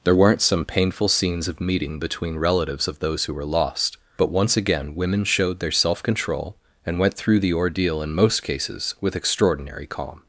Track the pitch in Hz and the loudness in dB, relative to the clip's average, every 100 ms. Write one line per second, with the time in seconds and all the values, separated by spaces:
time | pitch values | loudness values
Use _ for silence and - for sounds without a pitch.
0 | 90 92 98 107 - 87 - 101 92 - | 4 6 6 4 0 0 0 0 0 0
1 | 104 - 90 85 82 - 90 92 73 78 | 0 0 0 -2 -4 -4 -2 0 -2 -6
2 | 82 - 85 80 82 90 78 71 - 73 | -6 -4 -6 -2 0 2 0 -4 -6 -4
3 | 82 80 - 73 73 82 78 - - - | -4 -4 -4 -6 -2 0 0 -2 -6 -6
4 | _ - 78 90 98 110 98 78 71 76 | _ 0 2 2 2 2 2 0 -2 -4
5 | 90 101 101 - 92 90 82 - 85 85 | 0 0 0 0 0 0 -2 0 0 0
6 | - 107 - 71 73 - _ _ - 85 | -2 -2 -2 -4 -6 -12 _ _ -6 0
7 | 98 - - 107 95 82 90 82 90 78 | 0 2 2 4 4 2 0 0 0 0
8 | 76 78 107 - - 71 - - - - | -2 4 4 4 -4 -6 -6 -8 -10 -4
9 | 98 - - - 98 73 69 - - - | -4 -2 -4 2 2 2 -6 -12 -10 -8
10 | 73 82 | -8 -10